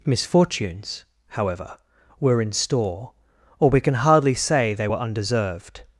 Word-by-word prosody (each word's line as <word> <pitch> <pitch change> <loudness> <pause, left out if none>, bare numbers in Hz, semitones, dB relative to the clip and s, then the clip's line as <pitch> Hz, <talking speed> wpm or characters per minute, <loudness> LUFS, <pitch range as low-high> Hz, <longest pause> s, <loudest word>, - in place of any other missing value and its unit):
Misfortunes, 120 - -1 0.2
however, 90 -3 -6 0.4
were 125 -4 +2
in 110 -1 -4
store, 105 - -2 0.5
or 145 -3 +5
we 135 0 +4
can 145 0 0
hardly 140 +1 +4
say 125 -4 +1
they 105 0 -4
were 110 +2 -2
undeserved. 110 -5 -5
115 Hz, 130 wpm, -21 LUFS, 105-135 Hz, 0.5 s, or